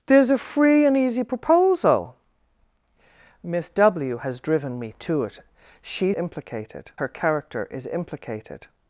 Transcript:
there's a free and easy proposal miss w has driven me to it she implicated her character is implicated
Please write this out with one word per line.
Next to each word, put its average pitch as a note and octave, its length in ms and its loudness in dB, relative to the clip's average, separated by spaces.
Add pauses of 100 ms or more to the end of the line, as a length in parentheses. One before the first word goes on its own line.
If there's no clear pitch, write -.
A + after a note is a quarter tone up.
there's C4+ 240 6
a C4+ 60 4
free D4 480 2
and C4+ 120 4
easy B3+ 260 0
proposal B3+ 920 2 (1300)
miss E3+ 260 -6
w E3+ 480 2
has B2+ 220 -6
driven C#3+ 400 -2
me A2+ 200 -10
to D3+ 240 -2
it - 160 -8 (420)
she - 300 -2
implicated - 840 -8
her C3+ 120 -4
character D3+ 640 -4
is B2+ 160 -10
implicated - 800 -10 (240)